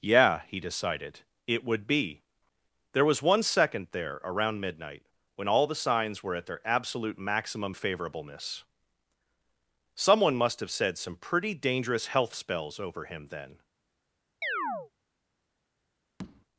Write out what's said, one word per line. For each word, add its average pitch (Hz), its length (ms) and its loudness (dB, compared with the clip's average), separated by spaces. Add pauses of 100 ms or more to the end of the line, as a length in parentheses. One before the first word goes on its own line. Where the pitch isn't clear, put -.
"Yeah," 104 460 6
he 95 120 -8
decided. 80 600 -6 (260)
"It 113 180 0
would 113 220 -2
be. 110 380 -2 (720)
There 135 120 6
was 151 160 4
one 190 220 6
second 143 480 2
there 78 320 -4
around 104 360 0
midnight 80 460 -8 (300)
when 101 120 -4
all 120 200 6
the 151 80 -4
signs 110 480 0
were 95 100 -2
at 87 140 -4
their - 200 -8
absolute 113 520 -2
maximum 101 560 -4
favorableness. 80 920 -6 (1300)
Someone 185 420 4
must 120 240 0
have 98 100 -6
said 95 260 0
some 85 200 -10
pretty 180 360 -4
dangerous 127 540 -2
health 127 260 0
spells 78 460 -6
over 87 280 -10
him 76 200 -12
then." 71 320 -14 (3000)